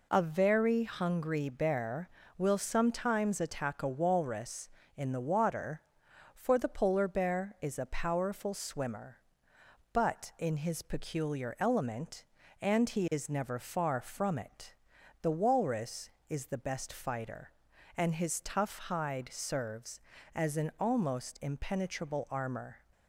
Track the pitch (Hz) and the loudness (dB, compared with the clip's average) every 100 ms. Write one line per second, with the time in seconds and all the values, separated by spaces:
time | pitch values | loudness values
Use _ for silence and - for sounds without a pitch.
0 | _ 196 165 156 196 214 226 233 226 - | _ 2 4 4 6 6 4 2 0 -2
1 | 175 175 160 156 143 127 156 131 113 135 | 0 0 0 0 -2 0 2 2 0 -4
2 | 180 - - - 190 202 - 226 233 - | -6 -16 -20 -2 2 2 2 4 4 2
3 | 247 220 214 190 165 - 143 - 139 131 | 0 2 2 0 -2 -2 -4 -2 -4 0
4 | 175 185 139 107 117 - - - - - | 2 2 2 -4 -6 -10 -12 -18 -20 -6
5 | 135 127 131 202 220 120 92 156 _ _ | -2 -2 0 2 2 0 -6 -8 _ _
6 | _ - - - - 254 294 - 196 190 | _ -20 -20 -8 2 2 2 2 4 4
7 | 196 190 180 180 196 - 151 135 127 - | 2 2 2 0 -2 -4 -4 -4 -2 0
8 | 170 170 190 202 202 196 - 147 127 107 | 2 2 0 -2 -4 -4 -6 -4 -4 -4
9 | 123 - _ _ _ - - - _ 233 | -12 -18 _ _ _ -20 -20 -20 _ 4
10 | 220 - - - 160 151 165 160 - 156 | 4 0 -12 -4 -2 0 -2 -4 -4 -6
11 | - 165 151 143 123 - 208 240 127 110 | -2 -2 -2 -2 -4 0 2 2 0 -4
12 | 160 - _ _ - - 196 220 233 214 | -8 -12 _ _ -20 -4 2 4 4 2
13 | 170 151 - 147 131 123 - 185 170 127 | 2 0 0 -2 -2 -6 -4 0 0 0
14 | - - 202 147 - - - - _ - | -4 -2 0 0 -4 -16 -20 -20 _ -20
15 | - _ 165 160 220 262 170 110 117 - | -20 _ -2 2 4 4 2 0 -4 -10
16 | - _ _ 151 - 135 139 131 - - | -14 _ _ -6 -4 -6 -4 -4 -6 -8
17 | - 117 113 - - _ _ - - - | -6 -4 -6 -12 -16 _ _ -20 -12 -2
18 | 170 160 170 - - - 208 - - 170 | 0 2 -2 -2 -2 0 0 -4 -4 -2
19 | 151 131 123 - - 143 113 110 - - | -2 -4 -6 -10 -4 -2 -2 -8 -12 -16
20 | - - - - 160 151 156 - 208 254 | -18 -20 -10 -2 0 0 -2 0 2 2
21 | 156 127 - - 143 143 - 190 185 - | 2 0 -6 -8 -6 -4 -2 -2 -2 -4
22 | 156 147 - 135 131 120 120 - _ _ | -4 -4 -2 -4 -2 -4 -8 -16 _ _